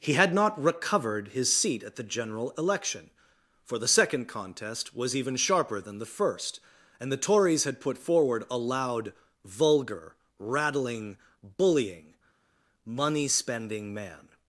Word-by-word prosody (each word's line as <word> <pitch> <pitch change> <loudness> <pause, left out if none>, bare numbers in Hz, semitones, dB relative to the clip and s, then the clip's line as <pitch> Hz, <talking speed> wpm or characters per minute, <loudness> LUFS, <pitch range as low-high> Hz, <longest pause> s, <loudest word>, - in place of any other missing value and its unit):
He 150 - +1
had 190 +2 +6
not 210 -3 +2
recovered 145 - 0
his 130 +3 +3
seat - - +2
at - - -15
the 125 - -9
general 110 +2 -6
election, 185 +5 -2 0.5
for - - -6
the - - -6
second 120 - +5
contest 105 +3 -8
was 125 +1 -3
even 135 -1 -3
sharper 130 - +2
than 105 +1 -13
the 115 - -9
first 115 - -3 0.4
and 130 +2 -6
the 135 - 0
Tories 185 -6 +4
had 140 -3 -5
put 135 -3 -4
forward 130 -4 +2
a 125 - -2
loud, 120 -3 -3 0.3
vulgar, 120 - +1 0.2
rattling, 120 -4 -2 0.4
bullying, 115 - +1 0.7
money 145 +5 -1
spending 110 -5 -1
man. 95 -8 -13
125 Hz, 140 wpm, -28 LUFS, 110-150 Hz, 0.7 s, had